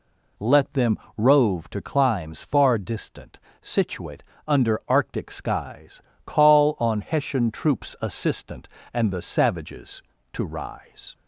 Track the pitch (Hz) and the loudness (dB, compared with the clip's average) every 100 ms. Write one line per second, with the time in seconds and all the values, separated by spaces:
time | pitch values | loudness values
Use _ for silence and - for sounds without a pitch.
0 | _ _ _ _ 107 143 135 139 120 104 | _ _ _ _ 2 2 2 0 2 0
1 | - - 117 143 113 90 - 101 - 143 | -4 0 4 6 4 0 -6 -8 -2 0
2 | 131 101 80 78 - 143 139 113 92 113 | 2 0 -6 -12 -2 2 2 2 -2 -6
3 | - - 69 - _ _ - - 185 - | -8 -16 -18 -20 _ _ -4 -2 -2 -4
4 | 82 71 - _ - 139 113 107 - 135 | -10 -12 -18 _ 0 2 2 0 2 0
5 | - 110 - - - 92 69 73 78 - | 0 -8 -8 -8 -4 -4 -4 -14 -18 -20
6 | _ _ - - 151 151 147 151 117 107 | _ _ -4 4 6 6 4 0 0 0
7 | - 160 - 135 117 - 156 131 - - | -2 -4 -2 0 0 0 -2 -2 -6 -8
8 | 107 - 165 - - 85 - - - 120 | -8 -4 -4 -4 -8 -14 -14 -20 -8 -2
9 | 110 92 - - 127 85 78 65 - - | 0 -2 -4 0 2 0 -8 -12 -14 -18
10 | _ _ _ - 87 80 65 55 - - | _ _ _ -6 -4 -4 -8 -10 -20 -18
11 | - - | -18 -18